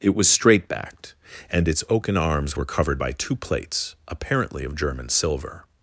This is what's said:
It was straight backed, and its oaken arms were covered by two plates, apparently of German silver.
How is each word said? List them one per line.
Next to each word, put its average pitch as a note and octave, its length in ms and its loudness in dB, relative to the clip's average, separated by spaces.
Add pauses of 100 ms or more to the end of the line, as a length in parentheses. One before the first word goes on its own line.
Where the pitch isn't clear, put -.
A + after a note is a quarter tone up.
It G2 140 4
was G#2 120 4
straight G#2 400 6
backed, - 460 -10 (380)
and F2 160 2
its D#2+ 200 0
oaken G#2+ 300 0
arms D2 400 0
were C#2+ 100 -2
covered C#2 360 0
by C2 140 -2
two - 220 -4
plates, - 640 -6 (120)
apparently F2+ 580 -4
of C#2+ 100 -8
German C2+ 340 -4
silver. C#2+ 580 -4 (160)